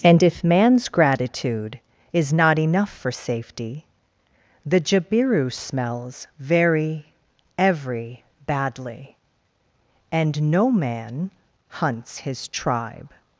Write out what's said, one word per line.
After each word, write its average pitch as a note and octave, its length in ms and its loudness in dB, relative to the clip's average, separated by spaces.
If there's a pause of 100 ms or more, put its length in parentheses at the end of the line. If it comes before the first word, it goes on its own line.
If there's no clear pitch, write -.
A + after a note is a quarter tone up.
And E3+ 200 8
if E3+ 200 2
man's G#3+ 460 4
gratitude B2 880 0 (340)
is D#3 200 0
not D#3+ 240 4
enough E3 320 0
for - 220 -6
safety, A#2 720 -8 (800)
the F3 160 2
jabiru G3 720 0
smells B2 760 -6 (120)
very, D#3 680 0 (520)
every B2+ 680 -2 (220)
badly, C3 720 -6 (960)
and D3+ 380 0
no G3 200 2
man C3 600 -4 (380)
hunts A#2+ 500 -6
his - 300 -8
tribe. A#2+ 640 -6 (280)